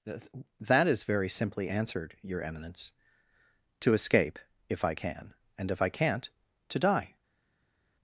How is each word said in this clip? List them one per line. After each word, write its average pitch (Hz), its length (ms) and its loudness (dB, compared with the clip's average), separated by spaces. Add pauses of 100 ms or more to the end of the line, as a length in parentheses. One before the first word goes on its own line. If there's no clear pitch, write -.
that 127 800 0
is 135 160 2
very 98 260 0
simply 101 400 -2
answered, 95 560 -4
Your 90 200 -4
Eminence. 80 500 -8 (880)
To 120 120 6
escape 90 460 4 (300)
if - 140 -2
I 82 120 0
can, 87 420 -8 (240)
and 95 120 -4
if 92 100 -2
I 92 80 2
can't, 123 400 -2 (400)
to 127 100 -4
die." 185 380 0 (880)